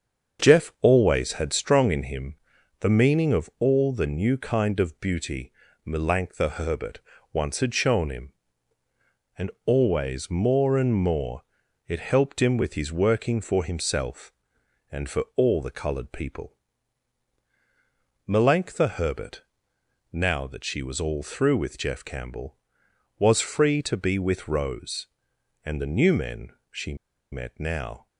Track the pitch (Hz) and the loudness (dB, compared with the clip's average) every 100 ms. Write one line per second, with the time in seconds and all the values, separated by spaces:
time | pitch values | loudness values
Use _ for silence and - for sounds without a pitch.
0 | _ _ _ _ 135 165 - _ 120 127 | _ _ _ _ 6 6 4 _ 6 6
1 | 95 67 64 - 76 - - 139 123 73 | 6 2 -2 -4 -4 -4 2 2 4 0
2 | 65 65 67 73 _ _ _ _ 98 107 | -4 -8 -8 -12 _ _ _ _ 2 4
3 | 131 156 160 95 78 _ 131 135 139 117 | 4 4 2 0 -2 _ 2 2 0 0
4 | 76 73 107 131 - 113 104 101 90 - | -2 0 0 -2 -2 0 0 0 -2 -2
5 | 95 85 - 67 62 _ _ _ - 80 | -4 -4 -4 -10 -10 _ _ _ -6 -2
6 | 80 90 90 - 80 - 82 76 53 - | 0 -2 -4 -4 -4 -2 -4 -4 -6 -12
7 | _ - _ 80 73 - 127 - 139 110 | _ -20 _ -2 -2 -2 -2 0 0 2
8 | 78 62 64 _ _ _ _ _ _ _ | 0 -6 -12 _ _ _ _ _ _ _
9 | _ _ _ - 95 - - 131 120 82 | _ _ _ -8 -8 -4 2 4 4 2
10 | 67 65 - 85 117 135 135 135 127 107 | -2 -6 -4 0 2 2 2 2 2 2
11 | 90 78 64 62 _ _ _ _ - 85 | 2 0 -2 -8 _ _ _ _ -8 -8
12 | - 131 139 - 123 123 110 - 73 82 | 2 2 2 2 2 2 0 -2 -4 0
13 | 101 113 - 117 - 95 85 85 - 76 | 2 2 0 -4 0 0 0 -4 -2 -2
14 | 64 - - _ _ _ _ _ _ 71 | -4 -10 -20 _ _ _ _ _ _ -8
15 | 69 - - - 127 87 64 - 76 67 | -4 -4 -2 0 2 2 -4 -6 -6 -6
16 | 62 - 71 - 85 _ _ _ _ _ | -8 -8 -8 -8 -16 _ _ _ _ _
17 | _ _ _ _ _ _ _ _ _ _ | _ _ _ _ _ _ _ _ _ _
18 | _ _ - 104 120 170 180 - 147 - | _ _ 0 4 4 2 -2 -2 -2 0
19 | 82 65 50 - _ _ _ _ _ _ | -4 -4 -12 -16 _ _ _ _ _ _
20 | _ 85 92 76 67 - - - 65 67 | _ -2 -2 -2 -6 -10 -8 -8 -8 -4
21 | 78 76 71 - 139 127 69 - - 65 | -4 -4 -8 0 2 2 -2 -4 -6 -6
22 | - 71 62 60 67 _ _ _ _ _ | -10 -10 -10 -12 -14 _ _ _ _ _
23 | _ _ 107 113 - - 151 147 - 104 | _ _ 4 4 0 2 2 2 -2 -2
24 | 92 95 92 92 - 76 69 58 - - | 0 0 0 -2 0 -2 -2 -6 -10 -12
25 | - _ _ _ _ _ 76 76 69 85 | -12 _ _ _ _ _ -8 -4 -2 2
26 | 180 139 62 57 57 _ _ - - 71 | 2 2 -2 -10 -14 _ _ -12 -10 -12
27 | _ _ _ 65 62 - 78 80 58 57 | _ _ _ -12 -12 -8 -6 -4 -6 -12
28 | _ | _